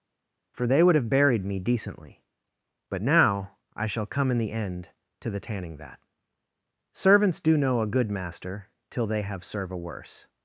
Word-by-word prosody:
for 125 - -2
they 135 +6 +4
would 175 -1 +7
have 125 -7 +1
buried 135 -7 +4
me 100 -1 -3
decently, 120 +5 -5 0.7
but - - -5
now 100 0 +3 0.2
I 105 - -3
shall 110 0 -3
come 135 +4 -1
in 125 - +1
the 115 -2 -1
end 95 -5 -6 0.3
to 115 - -5
the 100 - -4
tanning 90 -7 -8
vat." 75 -4 -15 0.9
Servants 200 -2 +4
do 160 0 +3
know 130 -4 +2
a 110 - 0
good 115 0 0
master 95 +1 -7 0.2
till 120 -3 -2
they 110 0 -1
have 100 -2 -7
serve 95 -3 -6
a 90 - -5
worse. 85 -1 -11
105 Hz, 180 wpm, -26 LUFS, 95-125 Hz, 0.9 s, would